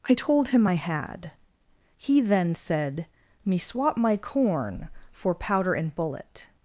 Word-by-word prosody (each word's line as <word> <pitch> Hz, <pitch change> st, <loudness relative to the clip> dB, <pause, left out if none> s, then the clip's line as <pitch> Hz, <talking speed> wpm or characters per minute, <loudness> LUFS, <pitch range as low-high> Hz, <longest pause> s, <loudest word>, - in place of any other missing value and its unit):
I 255 Hz, -, +8 dB
told 285 Hz, +1 st, +2 dB
him 250 Hz, -4 st, +5 dB
I 185 Hz, -3 st, +3 dB
had. 160 Hz, -2 st, -6 dB, 0.6 s
He 280 Hz, +1 st, +3 dB
then 195 Hz, -8 st, +2 dB
said, 155 Hz, -1 st, -3 dB, 0.4 s
"Me 185 Hz, -2 st, +1 dB
swap 265 Hz, -, 0 dB
my 225 Hz, -3 st, +2 dB
corn, 190 Hz, -, -2 dB, 0.2 s
for 180 Hz, -, -2 dB
powder 190 Hz, 0 st, 0 dB
and 155 Hz, 0 st, -4 dB
bullet." 160 Hz, -4 st, -7 dB
185 Hz, 145 wpm, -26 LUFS, 165-240 Hz, 0.6 s, I